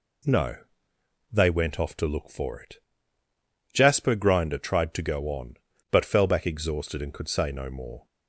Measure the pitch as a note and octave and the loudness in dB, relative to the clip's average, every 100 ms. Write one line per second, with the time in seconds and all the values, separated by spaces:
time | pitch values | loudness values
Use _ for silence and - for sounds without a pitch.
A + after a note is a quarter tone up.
0 | _ _ C#3+ A#2 B1+ - _ _ _ _ | _ _ 0 2 0 -8 _ _ _ _
1 | _ _ _ G#2 F2+ E2+ E2 - E2 - | _ _ _ 4 4 4 -2 -2 -6 -2
2 | D#2+ D2 - - C2+ A1+ - - _ _ | -4 -4 -8 -8 -8 -8 -16 -20 _ _
3 | _ _ _ _ _ _ _ - C#3 - | _ _ _ _ _ _ _ 4 4 4
4 | - A2 G2+ F#2 D#2+ - - F2+ E2 - | -2 2 4 4 2 -6 -2 -2 0 -4
5 | D#2+ D2 D2 C#2 B1 - _ _ _ F#2+ | -4 -4 -4 -6 -10 -18 _ _ _ 2
6 | - G#2+ F#2+ F2 F2+ D2+ D#2 D2 - C#2+ | 4 2 4 2 0 -4 -4 -6 -6 -8
7 | C#2+ - - - D2+ C2+ C2+ C2 B1 A#1 | -8 -8 -6 -2 -2 -4 -8 -10 -12 -14
8 | _ _ | _ _